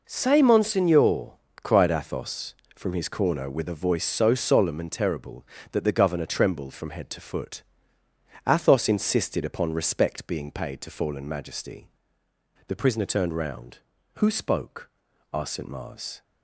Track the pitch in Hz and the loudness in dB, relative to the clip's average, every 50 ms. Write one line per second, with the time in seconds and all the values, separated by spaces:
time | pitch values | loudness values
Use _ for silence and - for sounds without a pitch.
0 | _ _ - - - 247 277 302 285 240 233 220 208 214 - 196 185 170 160 147 | _ _ -10 -4 0 4 4 6 8 8 6 6 6 2 0 0 4 6 6 8
1 | 127 104 87 67 58 113 - _ _ _ _ - - - 113 101 90 80 82 78 | 8 6 4 0 -4 -10 -16 _ _ _ _ -16 0 4 6 6 6 6 2 -2
2 | - - 73 65 57 - - - - - _ _ _ _ _ _ - 95 90 87 | -4 -6 -8 -8 -6 -8 -10 -12 -12 -14 _ _ _ _ _ _ -6 -4 -4 -4
3 | 82 - - - 101 90 80 69 67 69 67 80 80 82 85 73 90 90 87 82 | -6 -6 -4 -2 0 0 0 -2 -6 -6 -6 -6 -6 -6 -6 -2 0 0 0 0
4 | - - - - 113 110 127 127 - - 143 120 101 85 76 78 85 85 - - | -2 -6 -2 2 2 2 2 0 0 2 4 4 4 2 -2 -6 -8 -8 -4 -2
5 | 107 98 82 67 62 65 58 64 _ _ - - - - - 104 87 107 95 - | -2 -2 -2 -4 -8 -14 -16 -16 _ _ -20 -20 -20 -6 -6 0 0 0 4 4
6 | 101 90 87 85 82 - - - 113 95 87 73 69 67 - - 82 78 - 92 | 4 4 4 -2 -4 -6 0 2 2 2 2 -4 -8 -12 -10 -10 -10 -10 -10 -10
7 | 76 _ - - - - - 82 - - - - _ _ _ _ _ _ _ _ | -12 _ -14 -16 -12 -8 -8 -8 -8 -8 -14 -18 _ _ _ _ _ _ _ _
8 | _ _ _ _ _ _ - - _ - 143 165 - - 139 123 - - 107 98 | _ _ _ _ _ _ -20 -8 _ 0 0 4 6 4 4 6 4 0 0 0
9 | - - - 117 - - - 85 71 76 - - 87 80 80 82 80 - - - | 0 0 0 -2 -2 0 -6 -6 -6 -6 -4 -4 -4 -2 -2 -4 -4 -4 0 0
10 | 110 - - - - - 87 78 71 73 _ - 82 73 69 67 - 80 - - | 0 0 0 -10 -8 -6 -6 -6 -6 -8 _ -8 -8 -6 -8 -10 -12 -16 -6 -4
11 | 82 76 71 69 69 73 76 73 67 67 - - - 67 52 - - _ _ _ | -4 -4 -4 -6 -8 -6 -8 -8 -8 -10 -14 -14 -12 -12 -16 -16 -18 _ _ _
12 | _ _ _ _ _ _ _ _ _ _ _ _ _ - 95 - - 135 110 110 | _ _ _ _ _ _ _ _ _ _ _ _ _ -10 -8 0 0 0 2 0
13 | 101 - - 104 92 85 80 82 78 73 64 58 58 62 - _ _ _ _ _ | -4 -2 0 0 0 0 -2 -2 -4 -4 -6 -10 -14 -18 -20 _ _ _ _ _
14 | _ _ _ - 214 214 214 - - - 95 73 - - _ - - _ _ _ | _ _ _ 0 0 0 0 -2 -2 -2 -2 -2 -2 -10 _ -20 -20 _ _ _
15 | _ _ _ _ _ _ - 73 73 - - - - - 67 65 60 57 57 - | _ _ _ _ _ _ -6 -6 -6 -6 -8 -10 -10 -10 -12 -12 -12 -14 -14 -14
16 | - - - - _ _ _ _ | -14 -14 -14 -16 _ _ _ _